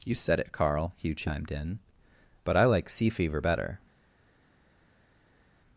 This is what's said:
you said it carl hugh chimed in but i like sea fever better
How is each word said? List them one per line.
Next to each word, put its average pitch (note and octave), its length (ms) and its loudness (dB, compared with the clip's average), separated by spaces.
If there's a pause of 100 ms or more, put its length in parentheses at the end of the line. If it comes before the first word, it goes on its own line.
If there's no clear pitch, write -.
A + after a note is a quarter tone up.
you A#2 120 -2
said E2 240 2
it - 120 -6
carl D#2 460 0
hugh E2 160 -4
chimed D#2+ 380 -6
in D#2 260 -6 (680)
but E2+ 140 2
i G#2+ 80 8
like G#2+ 240 2
sea A2 220 2
fever D2+ 300 -2
better C#2+ 420 -2 (2000)